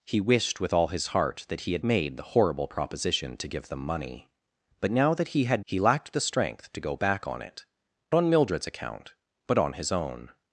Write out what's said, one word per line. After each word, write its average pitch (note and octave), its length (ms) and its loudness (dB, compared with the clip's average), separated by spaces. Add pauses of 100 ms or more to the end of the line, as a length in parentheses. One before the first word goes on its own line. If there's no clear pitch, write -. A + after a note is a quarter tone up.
He A2 140 2
wished A2 400 2
with F#2 140 0
all E2+ 140 4
his D#2+ 200 -4
heart D#2 400 0
that E2 140 -8
he F2+ 120 -2
had D#2+ 120 -2
made E2 340 0
the A#1+ 60 -12
horrible D2+ 440 2
proposition C#2+ 720 -4
to - 100 -10
give D2 200 -8
them C#2 120 -8
money; C2+ 500 -6 (500)
but G2+ 120 0
now C3+ 220 4
that E3 160 -2
he C#3 160 2
had A#2 200 0
he F#2+ 140 -2
lacked A#2+ 340 2
the C#3+ 80 0
strength - 520 -2
to D#2 80 -8
go D2 160 -4
back G2 300 0
on A#1+ 140 -6
it, - 240 -16 (480)
on E3+ 160 4
Mildred's B2+ 360 4
account, - 480 -12 (320)
but A#2+ 120 2
on C#2+ 160 2
his D#2+ 180 -4
own. C2 380 -4 (240)